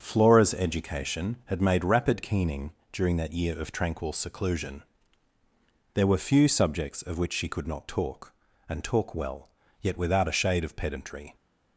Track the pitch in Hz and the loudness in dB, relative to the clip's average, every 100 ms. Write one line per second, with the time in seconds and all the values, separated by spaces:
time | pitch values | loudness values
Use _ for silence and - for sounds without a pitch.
0 | - 110 110 113 101 82 90 82 - 76 | -2 4 8 8 8 2 -2 -2 -4 -6
1 | 73 80 95 120 - 90 95 92 90 117 | -6 -4 -6 -6 -6 0 2 2 4 2
2 | 123 107 - 101 85 69 71 _ _ - | 2 -2 -2 -2 0 -4 -10 _ _ -2
3 | 90 85 80 87 85 78 80 - 87 80 | 0 0 -2 -2 -2 -4 -8 -4 -4 -4
4 | 80 - 87 - 92 85 73 71 - _ | -6 -6 -8 -4 -2 -2 -4 -12 -18 _
5 | _ _ _ _ _ _ _ _ _ - | _ _ _ _ _ _ _ _ _ 0
6 | 98 95 - 139 147 - 90 78 71 - | 4 2 4 4 6 4 2 0 -6 -8
7 | - 82 87 - 82 - 76 76 - - | -8 -2 -2 -2 -6 -6 -6 -8 -6 -4
8 | 76 - - _ _ _ - 80 - 117 | -4 -8 -20 _ _ _ -10 -8 -2 -2
9 | - 82 71 69 - _ _ _ 98 87 | -2 -6 -6 -8 -16 _ _ _ -4 -2
10 | 85 95 87 - 95 90 78 - 78 69 | 0 2 2 0 0 0 -2 -4 -6 -6
11 | - 71 73 _ _ _ _ | -10 -14 -16 _ _ _ _